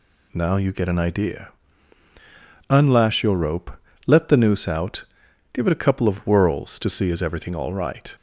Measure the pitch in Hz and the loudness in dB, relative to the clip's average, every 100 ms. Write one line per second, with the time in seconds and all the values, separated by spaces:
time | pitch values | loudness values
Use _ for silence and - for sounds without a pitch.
0 | _ _ _ 85 85 98 95 95 90 87 | _ _ _ -4 -2 0 -2 -2 -2 0
1 | 85 92 101 - - _ _ _ _ _ | -2 -2 -4 -6 -16 _ _ _ _ _
2 | _ - - - - _ _ 139 147 123 | _ -20 -20 -20 -20 _ _ 2 4 4
3 | 113 - 110 92 76 85 - - _ _ | 2 0 0 0 -2 -4 -8 -20 _ _
4 | - 160 - 139 110 101 - 80 90 - | 2 2 4 4 4 2 -2 -4 -6 -10
5 | - _ _ _ _ - 214 160 - 131 | -18 _ _ _ _ -4 -2 0 0 2
6 | 113 98 - 104 87 71 71 - 101 - | 0 0 2 4 4 0 -8 -6 -4 -2
7 | 92 85 85 95 - 85 69 95 82 - | -2 -2 -4 -6 -8 -6 -6 -4 -6 -8
8 | - - | -16 -18